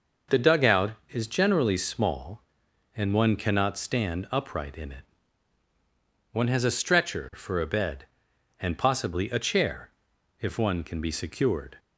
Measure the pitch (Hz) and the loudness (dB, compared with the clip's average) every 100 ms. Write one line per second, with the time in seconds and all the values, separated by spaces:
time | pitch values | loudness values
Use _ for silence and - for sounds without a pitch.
0 | _ _ _ 131 143 160 127 95 101 110 | _ _ _ 4 4 6 6 6 4 -4
1 | _ 127 110 - 196 185 117 92 - - | _ -6 -4 0 2 4 2 2 -2 0
2 | 101 69 80 107 _ _ _ _ _ - | 0 0 -10 -16 _ _ _ _ _ -4
3 | 101 104 113 104 110 101 98 - - 127 | 0 4 4 2 0 2 0 -2 -4 -2
4 | 101 85 98 139 - 80 73 76 76 67 | -2 -4 -4 -6 -4 -6 -6 -10 -12 -12
5 | - _ _ _ _ _ _ _ _ _ | -18 _ _ _ _ _ _ _ _ _
6 | _ _ _ 113 120 127 123 - - 175 | _ _ _ 0 2 2 0 0 2 2
7 | - 92 67 - - 90 80 107 90 71 | 2 -8 -8 -14 -4 -2 0 0 -2 -4
8 | - _ _ _ _ _ 92 80 131 127 | -16 _ _ _ _ _ -4 0 0 0
9 | 104 87 104 117 - 196 127 - - _ | -2 -2 -2 -2 0 0 0 -4 -16 _
10 | _ _ _ _ 104 - 110 87 82 82 | _ _ _ _ -6 0 0 0 -4 -4
11 | 80 - 80 - 131 80 69 - _ | -4 -4 -8 -2 0 0 -6 -20 _